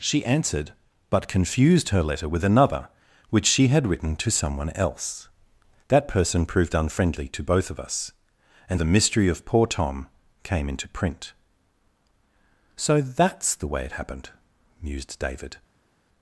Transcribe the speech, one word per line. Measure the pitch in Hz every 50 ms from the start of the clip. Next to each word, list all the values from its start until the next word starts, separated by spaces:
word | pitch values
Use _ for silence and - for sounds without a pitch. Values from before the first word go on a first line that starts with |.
| -
She | - - 147 -
answered, | 113 127 156 160 - - 73 76 - - _ _ _ _ _ _ _
but | - 95 -
confused | - - 95 90 - - 127 131 156 180 170 - -
her | 104 92
letter | 80 78 71 - 80
with | 76 80 85 82
another | 98 104 123 143 - 76 67 65 - _ _ _ _ _ _ _ _
which | - 107 -
she | - - - 135
had | 123 131 160 135
written | 101 85 - - 80 80
to | - - 113
someone | - - - 73 71 69 73 80
else. | 78 - 95 73 - - - - - - - - _ _ _ _ _ _ _ _ _ _ _ _
That | 127 147 139
person | - - 98 85 - - 87 82
proved | - - 95 87 - -
unfriendly | 82 80 76 - - 95 85 73 - 71
to | 67 - - 76
both | - 90 95 - -
of | 73 -
us, | 65 - - - - - _ _ _ _ _ _ _ _ _ _ _
and | - 92
the | 85 80
mystery | 80 90 107 107 - - 113 101 90
of | 80 - _
poor | - - 113 113 110
Tom | - - 85 69 67 67 67 - _ _ _ _ _ _
came | _ - 101 80 71 69
into | 67 67 - -
print." | - - 104 85 67 - - - _ _ _ _ _ _ _ _ _ _ _ _ _ _ _ _ _ _ _ _ _ _ _ _ _ _ _ _ _
"So | - - - 151 151
that's | 139 131 127 - 170 190 - - - - -
the | _ -
way | 73 73 67 64
it | 64
happened," | - - - - 67 65 - - - _ _ _ _ _ _ _ _ _
mused | 85 73 69 69 65 - - _
David. | 73 67 65 65 69 67 - - _ _ _ _ _ _ _ _ _ _ _ _